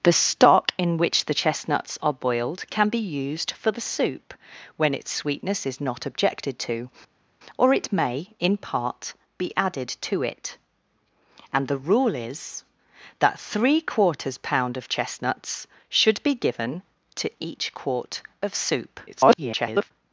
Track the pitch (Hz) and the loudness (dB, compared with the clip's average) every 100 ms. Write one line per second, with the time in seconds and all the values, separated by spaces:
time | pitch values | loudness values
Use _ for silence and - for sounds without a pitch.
0 | 175 170 - - 147 160 - - 175 165 | 4 4 0 6 8 8 4 -2 0 2
1 | 170 - - 151 160 156 - 147 - - | 0 0 -2 0 0 -2 -2 -2 -2 -4
2 | 156 135 127 120 120 180 - - 208 233 | -4 0 -2 0 -2 -6 -8 0 0 2
3 | 208 143 135 160 - - - 208 - - | -2 -2 -4 -4 -6 -2 -2 -2 -8 -2
4 | 226 131 _ - - - - - 151 139 | -2 -2 _ -20 -20 -20 -20 0 0 0
5 | - - 151 143 175 202 139 - 143 120 | -6 -4 -2 -2 -2 -2 -4 -4 -4 -4
6 | 135 - 202 - 143 123 - 117 127 - | -6 0 0 0 -6 -6 -4 -4 -6 -14
7 | - _ _ _ - - 262 269 - 190 | -20 _ _ _ -18 2 4 4 2 0
8 | 135 127 180 _ 180 202 - 131 120 - | 0 -2 -8 _ 0 0 -2 -2 -2 -6
9 | - - _ _ 185 - 190 143 127 - | -14 -16 _ _ -4 0 -2 -2 -8 -8
10 | - 180 120 - - - _ _ _ _ | -4 -2 -2 -4 -14 -16 _ _ _ _
11 | _ _ _ - - 135 135 139 139 226 | _ _ _ -20 -4 -4 -2 -4 2 4
12 | 262 139 117 147 - - _ _ _ - | 4 -2 -6 -10 -12 -16 _ _ _ -20
13 | - _ 143 - - 208 254 311 - - | -20 _ 2 2 -6 2 4 4 2 2
14 | 190 147 139 - - 139 123 123 - - | 2 2 -6 -6 -2 0 0 -4 -4 -4
15 | 120 - 123 - - - - - _ - | -4 -2 -4 -4 -8 -12 -12 -20 _ 2
16 | 220 214 285 262 131 - 117 165 _ _ | 2 4 0 2 0 0 -4 -4 _ _
17 | _ - - _ 165 - - - - 127 | _ -6 -6 _ -10 -6 -8 -6 -2 -2
18 | - - - _ 202 - - 135 - - | -4 -12 -14 _ -4 -4 -2 -2 -4 -16
19 | - - 135 - 131 110 113 110 - _ | -18 4 6 6 2 -2 0 -2 -4 _
20 | _ | _